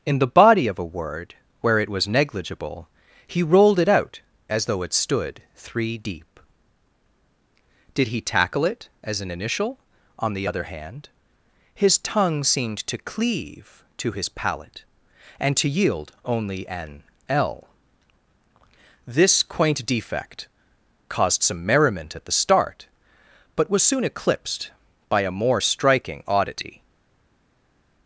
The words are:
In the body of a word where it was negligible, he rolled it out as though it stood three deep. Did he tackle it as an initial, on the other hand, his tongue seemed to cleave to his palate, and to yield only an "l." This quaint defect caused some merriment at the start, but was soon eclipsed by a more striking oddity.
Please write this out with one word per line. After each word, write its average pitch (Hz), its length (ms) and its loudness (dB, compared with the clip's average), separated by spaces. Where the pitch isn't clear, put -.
In 143 140 0
the 131 100 2
body 190 400 8
of 98 120 -4
a 90 60 -4
word 82 500 -8
where 113 180 2
it 107 120 0
was 95 180 -2
negligible, 95 840 -4
he 175 160 -2
rolled 190 340 6
it 175 100 4
out 175 340 2
as 110 160 -2
though 101 160 -2
it 87 120 -6
stood 87 500 -2
three 113 440 -4
deep. 90 400 -10
Did 135 140 2
he 110 140 -4
tackle 113 440 0
it 214 240 -6
as 104 180 -6
an 95 80 -8
initial, 117 500 -4
on 110 160 -2
the 98 140 -2
other 98 200 -2
hand, 82 440 -12
his 196 240 2
tongue 165 460 -2
seemed 113 420 -2
to - 100 -6
cleave 156 880 -8
to 113 160 -4
his 92 160 -6
palate, - 560 -8
and 139 200 0
to 147 120 0
yield 139 440 -2
only 101 460 -4
an 78 340 -10
"l." 131 460 -2
This 151 380 4
quaint 156 420 0
defect - 600 -4
caused - 340 2
some 87 220 -2
merriment 107 500 2
at 85 100 -14
the - 60 -12
start, - 560 0
but 160 140 0
was 196 120 2
soon 262 240 0
eclipsed - 680 -4
by 101 140 2
a 95 80 -2
more 107 320 0
striking 131 680 0
oddity. - 560 -2